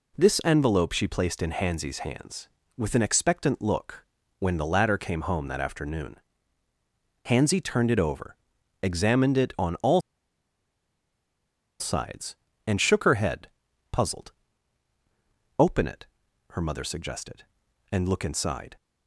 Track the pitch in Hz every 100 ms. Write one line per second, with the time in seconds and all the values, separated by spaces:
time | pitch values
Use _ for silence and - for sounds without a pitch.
0 | _ - 185 - 170 156 131 98 85 -
1 | 98 - 90 - 82 - 92 80 71 65
2 | - 64 - - - _ _ - 107 127
3 | 104 - - 175 147 - 107 - - -
4 | _ _ _ _ 95 85 78 92 110 101
5 | - 82 82 85 69 67 67 - 73 80
6 | 65 - _ _ _ _ _ _ _ _
7 | _ _ - 123 147 190 - 127 120 113
8 | 80 67 - - _ _ _ _ 95 87
9 | 104 123 131 131 127 - 87 85 123 175
10 | - _ _ _ _ _ _ _ _ _
11 | _ _ _ _ _ _ _ _ - 78
12 | 58 - - - _ _ - 98 - 214
13 | 190 110 104 62 - _ _ _ _ -
14 | 107 - - _ _ _ _ _ _ _
15 | _ _ _ _ _ - 185 - 78 -
16 | - _ _ _ _ - 80 65 65 80
17 | 76 62 - - - _ _ _ _ 98
18 | 90 95 80 71 85 65 - - _ _